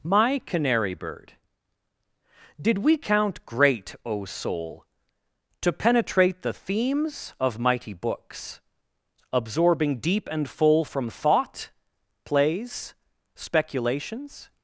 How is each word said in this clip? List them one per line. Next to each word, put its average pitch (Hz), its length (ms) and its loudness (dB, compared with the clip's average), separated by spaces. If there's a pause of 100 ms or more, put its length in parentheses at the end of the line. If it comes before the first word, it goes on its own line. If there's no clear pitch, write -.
My 226 360 2
Canary 120 560 0
Bird 82 380 -10 (1300)
Did 190 200 2
we 294 180 4
count 208 480 0
great, 123 480 2 (100)
O 104 220 -2
soul, 82 600 -6 (760)
to 180 100 2
penetrate 202 720 2
the - 120 -2
themes 269 840 -4
of 120 200 0
mighty 123 340 -6
books, - 680 -8 (720)
Absorbing 139 680 2
deep 185 320 -2
and 151 180 -4
full 156 360 4
from 127 260 -4
thought, - 600 -2 (520)
plays, 160 680 0 (420)
speculations? 147 1120 -4 (140)